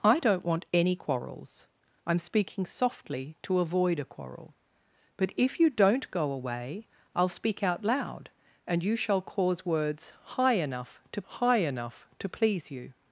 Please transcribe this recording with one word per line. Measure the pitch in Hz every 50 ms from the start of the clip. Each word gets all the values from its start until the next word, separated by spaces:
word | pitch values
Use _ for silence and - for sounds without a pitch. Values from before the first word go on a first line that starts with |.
| -
I | 208 247 339
don't | - 233 196 180 -
want | 170 165 165 - _ -
any | 175 170 180 180
quarrels; | 180 - - 135 123 131 131 127 135 139 - - - - _ _ _ _ _ _ _ _
I'm | 170 170
speaking | 170 - - - 214 196 - - - 185
softly | - - - 254 247 - - - - 139 131 131 147 156 _ -
to | - 185 180
avoid | 175 156 170 180 180 180 175 147
a | 135
quarrel; | _ - - 139 127 127 - - - - _ _ _ _ _ _ _ _ _ _ _ _
but | - 185 190 -
if | - 247 262 - -
you | 330 311
don't | - - 202 190 226 277 - -
go | - 180 156 143
away, | 139 131 123 127 120 123 123 127 160 214 226 _ _ _ _ _ _
I'll | 170 185 180
speak | - - - 226 208 -
out | 208 185 175 - 214
loud, | 208 254 285 240 - 127 - - - _ _ _ _ _ _ _
and | - 180 175 165
you | 202 226
shall | 220 - - 202 190
cause | 180 - - - 185 180 180 175 -
words | 180 165 156 151 151 156 - - - - _ _
high | - - - 254 262 240
enough | 185 156 139 131 123 123 - - - _ _
to | - 208 -
high | - - - 247 247 247 220
enough | 175 147 131 123 120 120 - - - _ _ _
to | - 180
please | - - 226 220 208 175 - -
you. | 139 127 123 131 - _ _ _